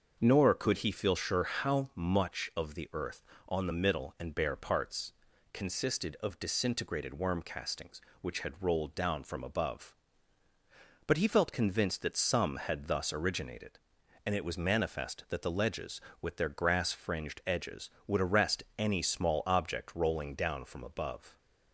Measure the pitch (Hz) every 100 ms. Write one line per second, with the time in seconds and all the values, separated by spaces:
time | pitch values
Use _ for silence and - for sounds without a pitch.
0 | _ _ 117 143 135 - - 95 110 -
1 | 98 90 - 90 90 - 139 139 135 -
2 | 85 98 87 - - - 78 76 78 80
3 | 67 - - - - 92 92 82 98 82
4 | 78 - 85 76 76 67 - 85 - -
5 | - _ _ _ _ - 95 - 131 -
6 | 82 73 104 - 87 - 123 117 95 80
7 | 69 73 92 87 - - - - - -
8 | - - 90 - 78 78 90 82 76 -
9 | 90 73 65 65 64 85 76 57 - _
10 | _ _ _ _ _ _ _ - - _
11 | - 151 214 214 170 - 104 95 98 -
12 | - - - 123 90 67 - 78 73 76
13 | - 76 87 92 65 60 - - _ _
14 | _ - - 101 80 85 87 110 85 -
15 | 67 - - - 90 87 107 - - -
16 | - - 85 - 80 69 85 90 85 -
17 | - 82 76 - - 87 - - - -
18 | - 98 92 104 95 - - - 107 95
19 | 78 - 85 78 - 92 87 60 - 85
20 | 80 80 73 67 85 69 62 67 60 -
21 | 73 60 - - _ _ _